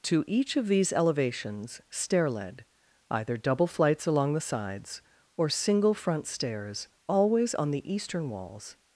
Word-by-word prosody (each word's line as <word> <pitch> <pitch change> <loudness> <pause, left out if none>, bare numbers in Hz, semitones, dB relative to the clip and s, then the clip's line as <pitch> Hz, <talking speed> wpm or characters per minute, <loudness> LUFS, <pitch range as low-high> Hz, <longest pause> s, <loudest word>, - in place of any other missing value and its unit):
To 165 -4 +2
each 265 - 0
of 260 -6 +1
these 195 -2 +4
elevations 125 -9 -1
stair 170 -5 +1
led, 100 -7 -9 0.4
either 115 +1 -2
double 135 +9 +2
flights 155 -2 +2
along 145 -2 +3
the 155 - -1
sides 100 -8 -6 0.4
or 165 -2 +2
single 205 +7 +4
front 175 -7 -3
stairs, 105 -5 -5 0.2
always 230 +4 +3
on 150 -1 -1
the 145 +5 -4
eastern 180 -6 -4
walls. 95 -5 -12
150 Hz, 145 wpm, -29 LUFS, 120-190 Hz, 0.4 s, these